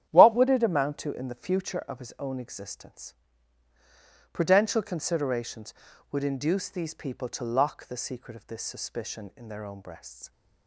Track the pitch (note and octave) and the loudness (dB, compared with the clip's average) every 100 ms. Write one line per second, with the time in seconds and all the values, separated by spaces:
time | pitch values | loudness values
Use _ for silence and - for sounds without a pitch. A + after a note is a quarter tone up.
0 | _ D#3+ A3 G#3+ B3+ C4 A3 D#3+ C#3 D3 | _ 10 10 10 4 4 4 2 0 -2
1 | D3+ - C3 A#2+ - F#3 - - - B2 | -6 -6 -6 -8 -2 -2 0 -6 -6 -10
2 | B2 - C#3 C3 A#2+ - G#2 - - - | -12 -8 -6 -6 -8 -12 -12 -14 -18 -18
3 | - _ _ _ _ _ _ _ _ - | -20 _ _ _ _ _ _ _ _ -20
4 | - - _ - E3 F#3+ A3 A3+ - E3 | -20 -20 _ -4 4 4 4 -2 -2 -6
5 | - E3 C#3 B2 A#2 A#2 G#2+ - - - | -2 0 0 -2 -4 -12 -14 -18 -20 -20
6 | _ C#3+ C#3 C3+ D3 F#3+ - F#3 D#3+ - | _ -2 -2 0 0 0 -2 -6 -8 -6
7 | C#3 - B2 - A#2+ A#2+ C#3+ - - B2 | -8 -6 -8 -4 0 2 2 0 -12 -10
8 | - B2 - A2 - A2+ - A2+ - A#2+ | -8 -10 -10 -16 -12 -10 -10 -10 -8 -8
9 | G#2+ - G2+ - A#2 G#2+ G#2 G2+ F#2 E2 | -8 -10 -12 -12 -10 -8 -8 -10 -12 -14
10 | - - - _ _ _ | -16 -18 -20 _ _ _